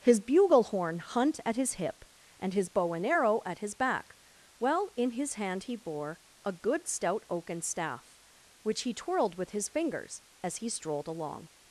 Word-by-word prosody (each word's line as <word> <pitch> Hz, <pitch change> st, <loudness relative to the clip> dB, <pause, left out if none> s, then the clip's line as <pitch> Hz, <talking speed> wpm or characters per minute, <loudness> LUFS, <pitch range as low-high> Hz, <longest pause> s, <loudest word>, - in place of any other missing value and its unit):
His 240 Hz, -3 st, +8 dB
bugle 285 Hz, -, +8 dB
horn 175 Hz, -5 st, -2 dB
hunt 250 Hz, -, +1 dB
at 230 Hz, -, +1 dB
his 265 Hz, -1 st, +2 dB
hip -, -, -5 dB, 0.3 s
and 190 Hz, +1 st, -3 dB
his 200 Hz, -3 st, +2 dB
bow 175 Hz, -3 st, +1 dB
and 170 Hz, +4 st, -3 dB
arrow 230 Hz, -10 st, +5 dB
at 180 Hz, -2 st, -6 dB
his 210 Hz, -1 st, -5 dB
back, 260 Hz, 0 st, 0 dB, 0.4 s
while 320 Hz, -, +2 dB
in 245 Hz, +1 st, +2 dB
his 280 Hz, +4 st, -2 dB
hand 190 Hz, -3 st, -3 dB
he 245 Hz, -, -5 dB
bore 155 Hz, -5 st, -7 dB, 0.2 s
a 200 Hz, -, -1 dB
good 300 Hz, -, -1 dB
stout 445 Hz, -, 0 dB
oaken 170 Hz, -1 st, -5 dB
staff, 160 Hz, -, -4 dB, 0.4 s
which 215 Hz, 0 st, 0 dB
he 245 Hz, -3 st, -3 dB
twirled 325 Hz, -, 0 dB
with 180 Hz, -1 st, -5 dB
his 210 Hz, -1 st, -1 dB
fingers 310 Hz, +1 st, -3 dB, 0.2 s
as 180 Hz, -2 st, -3 dB
he 230 Hz, +1 st, -5 dB
strolled 155 Hz, -8 st, -3 dB
along. 160 Hz, 0 st, -7 dB
210 Hz, 185 wpm, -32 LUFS, 175-255 Hz, 0.4 s, His